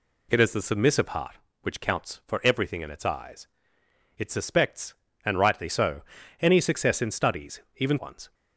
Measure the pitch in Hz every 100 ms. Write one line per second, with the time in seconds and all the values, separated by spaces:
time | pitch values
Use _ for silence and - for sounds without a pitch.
0 | _ _ _ 117 113 107 - 101 127 -
1 | - 80 64 - _ _ - - - 90
2 | - - _ 107 127 120 92 87 78 73
3 | 98 71 60 - - _ _ _ _ _
4 | _ - - 107 - 170 143 - - _
5 | _ _ 107 95 104 101 85 - 95 71
6 | - - - _ 170 180 - - 131 -
7 | 113 - 131 92 71 - _ _ 131 147
8 | - - - _ _